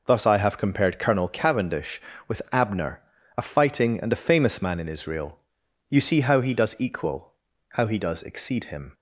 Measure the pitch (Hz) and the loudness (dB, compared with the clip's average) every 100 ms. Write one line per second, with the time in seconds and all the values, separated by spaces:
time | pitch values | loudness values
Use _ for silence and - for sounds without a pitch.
0 | - 120 113 104 104 - 101 92 95 87 | 2 4 4 4 2 0 -2 2 0 2
1 | - 101 90 - 160 127 90 78 - - | 0 0 0 0 0 0 -2 -4 -6 -12
2 | - - - 110 - 127 113 95 71 - | -14 -20 -8 -8 -2 0 0 0 -4 -8
3 | _ _ _ - - - 147 - 117 113 | _ _ _ -8 -2 2 2 2 0 0
4 | 113 120 - 165 123 - 92 87 80 78 | -2 -2 2 4 4 2 -2 -4 -6 -8
5 | - 80 73 - _ _ _ _ _ 139 | -6 -6 -6 -12 _ _ _ _ _ 2
6 | - 160 131 135 127 120 110 - 123 - | 4 2 4 2 2 0 0 0 -4 -4
7 | 80 69 - _ _ _ _ - 113 107 | -6 -6 -10 _ _ _ _ -2 0 0
8 | 87 82 - - - 123 - 73 69 _ | -2 -6 -6 -2 0 -2 -6 -12 -12 _